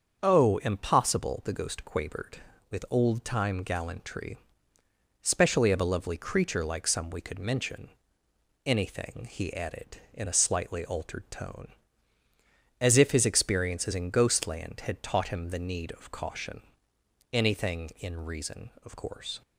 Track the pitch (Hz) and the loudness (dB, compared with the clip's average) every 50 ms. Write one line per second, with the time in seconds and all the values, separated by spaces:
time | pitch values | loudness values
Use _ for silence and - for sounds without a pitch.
0 | _ _ _ _ - 190 190 165 135 110 95 - - 113 101 98 - - 160 139 | _ _ _ _ 4 6 8 8 8 8 6 4 2 0 -2 -2 0 4 4 4
1 | - - - 90 - 71 64 - - - 101 - - - - - - - - 85 | 6 4 0 0 -2 -2 -4 -4 -4 -4 -4 -4 -6 -6 -8 -10 -12 -6 -4 -4
2 | 78 - - - - - - - - - - _ _ _ - 95 - - 127 123 | -4 -4 -8 -8 -10 -10 -14 -20 -20 -20 -20 _ _ _ -8 -8 -6 0 2 4
3 | 120 120 113 117 _ - 123 113 101 101 95 92 92 - 90 85 82 85 87 98 | 4 4 2 0 _ -4 -2 0 0 0 -2 -4 -2 -2 -2 -2 -2 -4 -8 -8
4 | - - - - - - - - _ _ _ _ _ _ _ _ _ _ _ _ | -12 -10 -10 -8 -8 -8 -12 -12 _ _ _ _ _ _ _ _ _ _ _ _
5 | _ _ _ _ - - - - 180 - - 139 120 104 95 95 92 87 92 87 | _ _ _ _ -2 -2 4 4 4 4 6 4 6 6 6 4 2 2 2 0
6 | - 90 87 - - - - 190 185 - - 90 80 78 82 80 - - - - | 0 -4 -6 -6 -6 0 2 2 2 2 0 -2 -2 -2 -4 -2 0 0 0 0
7 | 82 82 90 87 - - - 95 92 110 131 131 - - - - 143 - - _ | -2 -6 -8 -8 -8 -8 -10 -6 -2 -2 -2 -2 -2 -6 -8 -12 -16 -20 -20 _
8 | _ _ _ _ _ _ _ _ _ _ _ _ _ 135 139 107 95 - - - | _ _ _ _ _ _ _ _ _ _ _ _ _ 0 2 2 2 0 -4 -10
9 | - - - - - 120 - - 98 - - - 85 78 - - - - - - | -10 -10 -10 -12 -12 -12 -6 -6 -4 -4 -4 -6 -6 -6 -6 -10 -14 -14 -16 -20
10 | - _ - - 107 95 95 - - - 95 90 87 - - 85 82 - 92 80 | -18 _ -10 -8 -6 0 2 2 2 4 2 -2 -2 -2 -6 -6 -4 -4 -4 -6
11 | 78 - - - - _ - - - - - - - - - _ _ _ _ _ | -6 -6 -10 -12 -10 _ -12 -10 -10 -10 -10 -12 -14 -18 -20 _ _ _ _ _
12 | _ _ _ _ _ _ _ _ _ _ _ _ _ _ _ _ 123 127 117 131 | _ _ _ _ _ _ _ _ _ _ _ _ _ _ _ _ 4 6 8 8
13 | 143 - - 131 117 113 - - - - 107 110 92 90 90 87 - - 92 92 | 8 8 6 4 4 4 4 2 2 2 0 0 0 -2 -2 -4 -4 -4 -2 -2
14 | 87 87 - 120 120 117 - - - - 80 82 82 82 - - - - 104 - | -4 0 4 4 4 6 4 2 0 -2 -4 -6 -8 -10 -12 -8 -6 -8 -8 -6
15 | - - - 98 90 - 104 87 85 87 90 85 87 90 90 87 82 82 - - | -6 0 0 0 0 0 -6 -6 -4 -4 -4 -4 -4 -4 -4 -6 -6 -8 -10 -14
16 | - - - - 85 82 - - - - - - - _ _ _ _ _ _ _ | -14 -16 -10 -8 -8 -8 -8 -8 -10 -10 -12 -14 -18 _ _ _ _ _ _ _
17 | _ _ _ _ _ _ - 120 110 110 104 - - 95 85 82 82 78 - - | _ _ _ _ _ _ 0 2 2 2 2 2 -2 -4 -4 -4 -8 -10 -10 -10
18 | - 90 85 82 80 80 82 78 78 - - - - - _ - _ - - - | -8 -8 -6 -6 -6 -6 -6 -6 -6 -8 -10 -12 -14 -16 _ -20 _ -18 -14 -10
19 | - - - - - - - - _ _ _ | -10 -10 -10 -8 -10 -10 -10 -10 _ _ _